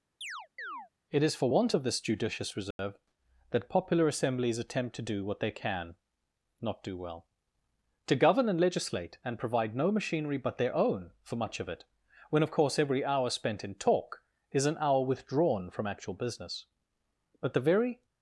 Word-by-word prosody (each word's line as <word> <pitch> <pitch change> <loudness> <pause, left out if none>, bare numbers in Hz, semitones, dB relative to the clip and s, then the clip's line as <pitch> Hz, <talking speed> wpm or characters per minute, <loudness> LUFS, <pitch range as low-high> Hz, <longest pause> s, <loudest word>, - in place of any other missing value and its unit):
It 145 0 +4
is 155 -1 +4
for 130 -4 +2
want 220 - +4
of - - +3
this 120 -3 +1
judicious 110 -1 -2
reserve 100 -1 -6 0.5
that 120 - 0
popular 180 -3 +3
assemblies 125 -5 +1
attempt 120 +1 -3
to - - -6
do 105 -3 -4
what 100 0 -4
they 110 - -1
can 90 -6 -5 0.7
not - - -5
do 95 - -7
well 85 -2 -10 0.8
to - - +5
govern 265 -4 +6
and 180 -5 +1
legislate 175 - 0
and 120 -3 -5
provide 115 -2 0
no 170 +9 +3
machinery 155 -9 0
but - - -3
their 125 0 0
own 90 -4 +1
for - - -7
much - - -4
of - - -7
it, - - -9 0.5
when 155 0 +5
of 155 - +1
course 155 -3 +3
every 140 -2 +3
hour 135 -3 +2
spent 110 -2 -2
in 100 -1 -8
talk - - +1 0.3
is 140 0 +3
an 150 +2 +2
hour 135 -3 +4
withdrawn 130 - +1
from 105 - -4
actual 100 -1 -6
business. 95 -3 -6 0.7
But - - -2
the - - +3
very 230 +9 +3
125 Hz, 175 wpm, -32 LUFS, 105-155 Hz, 0.8 s, govern